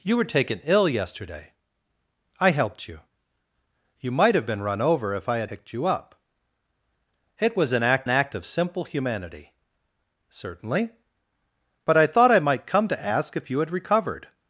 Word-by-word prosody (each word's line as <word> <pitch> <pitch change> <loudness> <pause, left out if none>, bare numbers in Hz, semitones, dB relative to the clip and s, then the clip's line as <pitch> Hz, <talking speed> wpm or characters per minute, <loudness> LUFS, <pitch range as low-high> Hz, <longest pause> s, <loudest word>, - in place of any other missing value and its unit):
'"You 225 +5 +1
were 230 - +2
taken 140 -9 -1
ill 190 +4 +4
yesterday. 100 - -7 0.9
I - - +6
helped - - -3
you. - - -16 1.0
You 125 - -6
might 205 - +4
have - - 0
been 110 -3 -4
run 100 +1 -3
over 150 -10 +1
if 100 +5 -7
I 120 - 0
had 110 -2 -5
picked - - -15
you - - -5
up. - - -2 1.2
It 225 +1 +1
was 160 -8 +1
an 125 -2 +1
act 130 +1 +2
act 140 +3 +1
of - - -8
simple 175 +1 -3
humanity 110 - -7 0.7
certainly; 185 - -5 1.0
but 160 - +4
I 160 0 +8
thought 240 +8 +6
I 215 -4 +7
might 145 -5 -1
come 205 +3 +2
to - - -4
ask 150 - -2
if - - -7
you 135 +3 -1
had 160 +1 -2
recovered?" 185 +5 -1
150 Hz, 170 wpm, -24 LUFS, 120-185 Hz, 1.2 s, I